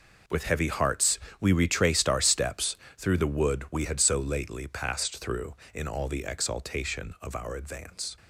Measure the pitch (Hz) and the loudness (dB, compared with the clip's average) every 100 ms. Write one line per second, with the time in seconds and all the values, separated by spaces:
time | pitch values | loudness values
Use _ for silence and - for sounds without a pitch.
0 | _ - _ 80 - 80 80 - 71 - | _ -20 _ -2 2 2 2 2 0 4
1 | - - - - 101 87 85 - 87 78 | 2 0 -4 2 4 6 4 4 4 4
2 | - 67 - - 65 - - - - - | 2 4 4 2 0 -2 -4 -6 -14 -4
3 | 95 90 78 71 73 69 - 78 73 69 | 2 2 2 2 2 0 -4 -4 -2 2
4 | - 69 67 71 58 58 67 - 64 64 | 4 4 0 -2 -4 -10 -10 -6 -4 -2
5 | - - - 62 62 71 - - 76 58 | -4 -4 -4 -4 -6 -12 -14 -8 -6 -4
6 | 67 69 50 64 - 60 - - 67 - | -2 -4 -6 -4 -4 -4 -6 -6 -4 -6
7 | 50 - 65 62 58 69 71 73 - - | -8 -10 -10 -8 -6 -8 -8 -12 -12 -10
8 | - - | -10 -10